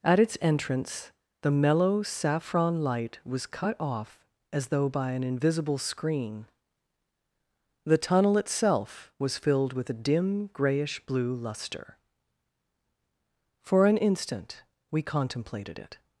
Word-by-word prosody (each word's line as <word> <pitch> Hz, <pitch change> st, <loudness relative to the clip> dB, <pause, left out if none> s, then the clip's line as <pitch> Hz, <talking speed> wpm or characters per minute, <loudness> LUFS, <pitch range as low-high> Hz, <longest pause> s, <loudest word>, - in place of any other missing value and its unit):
At 175 Hz, +4 st, +6 dB
its 225 Hz, +1 st, +5 dB
entrance 145 Hz, -5 st, -1 dB, 0.3 s
the 145 Hz, -, +2 dB
mellow, 160 Hz, +8 st, +4 dB
saffron 170 Hz, -2 st, 0 dB
light 120 Hz, -4 st, -3 dB
was 130 Hz, +1 st, -5 dB
cut 210 Hz, +4 st, -4 dB
off 115 Hz, -8 st, -6 dB, 0.3 s
as 140 Hz, -4 st, -3 dB
though 140 Hz, -1 st, +1 dB
by 130 Hz, -1 st, -2 dB
an 130 Hz, 0 st, -3 dB
invisible 150 Hz, +4 st, 0 dB
screen. 125 Hz, -7 st, -4 dB, 1.4 s
The 160 Hz, 0 st, +5 dB
tunnel 190 Hz, +5 st, +5 dB
itself 210 Hz, 0 st, 0 dB
was 135 Hz, -2 st, -1 dB
filled 135 Hz, -3 st, +1 dB
with 130 Hz, 0 st, -5 dB
a 115 Hz, -4 st, -6 dB
dim 185 Hz, -, +1 dB
grayish 140 Hz, -4 st, -1 dB
blue 125 Hz, -2 st, -1 dB
luster. 115 Hz, -4 st, -8 dB, 1.6 s
For 190 Hz, 0 st, +5 dB
an 210 Hz, +2 st, +6 dB
instant 205 Hz, -4 st, -2 dB, 0.3 s
we 155 Hz, 0 st, -1 dB
contemplated 125 Hz, -8 st, -5 dB
it. -, -, -16 dB
145 Hz, 120 wpm, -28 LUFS, 130-170 Hz, 1.6 s, At